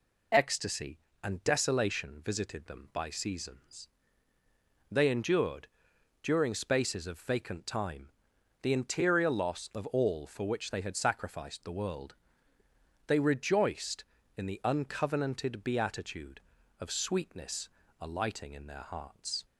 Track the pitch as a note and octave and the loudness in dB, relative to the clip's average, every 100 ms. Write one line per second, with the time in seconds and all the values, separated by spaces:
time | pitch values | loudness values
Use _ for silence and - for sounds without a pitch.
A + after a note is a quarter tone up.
0 | _ _ _ C#3 C#3 - G2+ - D2 D#2 | _ _ _ 6 6 -4 -4 -4 -8 -10
1 | _ _ G#2 F2+ - D3 - C3 G#2+ - | _ _ -4 0 4 4 4 4 2 0
2 | C#2+ D2 D#2+ G#2 F#2+ D#2 C#2+ C2 C#2+ - | -6 -8 -4 -2 -2 -6 -10 -14 -6 -4
3 | D#2+ - G#2+ F2+ C#2 B1+ _ - - _ | -4 -4 -4 -4 -8 -14 _ -18 -18 _
4 | _ _ _ _ _ _ _ _ _ A2 | _ _ _ _ _ _ _ _ _ 4
5 | C#3+ A#2+ A2+ F3 G2 C#2 - _ _ _ | 4 4 4 4 4 -2 -14 _ _ _
6 | _ _ - D#3+ C#3 G#2 - C3 B2 F#2+ | _ _ 0 4 4 0 2 2 2 -2
7 | E2+ F2 - B2+ - F2 - A2+ G2 C#2+ | -6 -8 -2 -2 -2 -8 -4 -2 -2 -6
8 | C#2 _ _ _ _ _ C3 C3 B2 - | -14 _ _ _ _ _ 0 0 0 0
9 | F3 E3+ E3+ A2+ F2 F2 - A2 G2+ B2+ | 4 4 4 2 0 -2 -8 -8 0 2
10 | A#2 D#2 D2 - G2+ A2+ - G2+ F#2+ F#2 | 2 2 -8 -4 -2 -2 -2 -4 -4 2
11 | A#2+ A2+ F2+ - C#2+ - F2 F2 G2+ D2+ | 2 2 -6 -8 -10 -10 -8 -4 -4 -4
12 | C#2 - _ _ _ _ _ _ _ _ | -10 -16 _ _ _ _ _ _ _ _
13 | - D3 C#3+ C#3 - G3 E3+ E2 - - | 2 4 4 2 4 4 4 0 -8 -10
14 | - _ _ - G2 G2+ A#2+ D3 C#3 - | -12 _ _ -6 -4 -2 0 0 -2 0
15 | D3 D3 C3+ - C3 A#2 B2 A#2+ G#2+ - | 2 2 0 -2 -4 -2 0 2 0 -2
16 | - F2+ C#2 C2+ _ _ _ _ - - | -10 -10 -12 -16 _ _ _ _ -6 -4
17 | - F#3 - F2+ C#2 - - _ _ _ | 0 0 -2 -10 -8 -8 -8 _ _ _
18 | D#2+ E2+ A2 - C#2+ C#2+ C#2+ C#2 - D#2+ | -6 -2 -2 -2 -12 -12 -12 -12 -8 -10
19 | C#2+ _ - - - | -10 _ -8 -8 -8